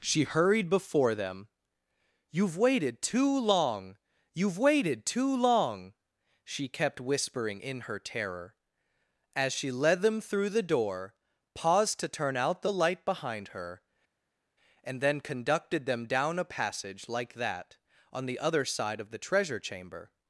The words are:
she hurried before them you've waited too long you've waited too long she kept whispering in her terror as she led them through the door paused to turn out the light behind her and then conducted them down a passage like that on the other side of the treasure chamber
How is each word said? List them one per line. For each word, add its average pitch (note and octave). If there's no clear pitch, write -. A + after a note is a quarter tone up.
she -
hurried F#3
before D#3+
them G2
you've E3+
waited G3
too C#4
long C3+
you've F3
waited A3
too C4+
long D#3+
she C3+
kept C#3+
whispering B2
in C3
her G#2+
terror F#2
as C3+
she C3+
led D#3
them A3
through G3+
the G#3
door G2+
paused F#3+
to F3
turn C#3
out D3
the G3+
light F3+
behind A#2
her F2+
and C3
then C#3+
conducted C#3+
them A#2
down C#3
a F3+
passage G2+
like A#2+
that G#2
on C3
the B2+
other D#3+
side G#2+
of G#2
the A2
treasure E3+
chamber F2+